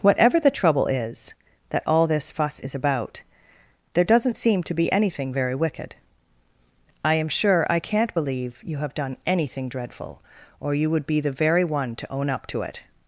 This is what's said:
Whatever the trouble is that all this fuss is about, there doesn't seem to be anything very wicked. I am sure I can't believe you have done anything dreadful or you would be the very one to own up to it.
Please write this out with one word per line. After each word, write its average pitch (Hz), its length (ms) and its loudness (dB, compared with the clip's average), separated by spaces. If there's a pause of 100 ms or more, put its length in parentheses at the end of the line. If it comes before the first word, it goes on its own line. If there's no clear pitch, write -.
Whatever 247 380 6
the 294 120 6
trouble 147 360 2
is 117 460 -4 (360)
that - 160 -2
all 165 220 4
this 156 240 0
fuss 147 280 -4
is - 160 -8
about, 131 480 -4 (720)
there 180 100 2
doesn't 233 320 4
seem 202 280 2
to - 100 -6
be 165 180 0
anything 175 420 -2
very 127 220 -2
wicked. - 400 -4 (1080)
I 156 120 2
am 156 140 -2
sure 185 400 2
I 170 100 2
can't 214 360 -2
believe 131 520 -4
you 151 140 -6
have 147 160 -6
done 135 220 -4 (100)
anything 143 420 -2
dreadful - 520 -10 (400)
or 143 140 -2
you 156 160 0
would 156 160 0
be 151 140 0
the 143 100 -2
very 160 340 0
one 139 320 -4
to - 160 -10
own 139 160 -2
up 131 200 -4
to 110 140 -4
it. - 200 -10 (240)